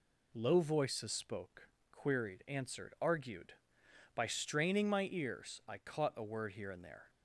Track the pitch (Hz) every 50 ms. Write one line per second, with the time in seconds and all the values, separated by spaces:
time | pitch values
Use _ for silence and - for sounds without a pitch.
0 | _ _ _ _ _ _ - 120 113 123 170 180 165 147 156 151 139 123 - -
1 | - 104 - - - - 113 92 90 - _ - - _ _ _ _ _ - -
2 | - 143 135 127 113 101 92 - - - 143 139 131 - - - 98 - - _
3 | - 160 170 160 131 127 101 85 - - - _ _ _ _ _ _ - - -
4 | - - _ - 117 113 - - - - - 151 156 180 190 208 208 208 208 196
5 | 196 - 185 180 147 120 98 - - - - - _ - 101 101 _ - - -
6 | 151 - - 117 110 104 110 110 110 104 98 113 101 98 95 90 87 82 57 -
7 | - - _ _